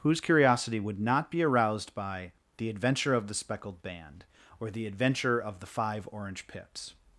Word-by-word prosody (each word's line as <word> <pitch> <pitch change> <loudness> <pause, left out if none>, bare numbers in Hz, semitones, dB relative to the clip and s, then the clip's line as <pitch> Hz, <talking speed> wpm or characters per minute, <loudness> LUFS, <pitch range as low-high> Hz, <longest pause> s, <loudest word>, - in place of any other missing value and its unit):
Whose 155 +1 +3
curiosity 120 -9 +5
would 105 -1 -6
not 125 +9 +1
be 170 0 0
aroused 115 - +2
by 95 -3 -7 0.2
"The 115 -1 -4
Adventure 130 +5 +1
of 115 -4 0
the 105 - -9
Speckled 100 -3 -6
Band," 80 -6 -13 0.3
or 110 - -7
"The 115 +1 -7
Adventure 125 +3 +1
of 105 -5 -7
the - - -14
Five 105 -3 -4
Orange 100 -3 -10
Pips"? - - -12
110 Hz, 175 wpm, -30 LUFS, 100-125 Hz, 0.3 s, curiosity